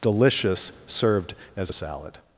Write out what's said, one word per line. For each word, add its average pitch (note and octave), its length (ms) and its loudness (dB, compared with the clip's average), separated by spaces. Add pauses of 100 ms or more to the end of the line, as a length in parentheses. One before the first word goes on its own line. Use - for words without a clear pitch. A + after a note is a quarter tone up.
Delicious A2 680 2 (160)
served G#2 480 0 (200)
as F#2 180 -6
a F2+ 40 -8
salad. D2+ 480 -10 (200)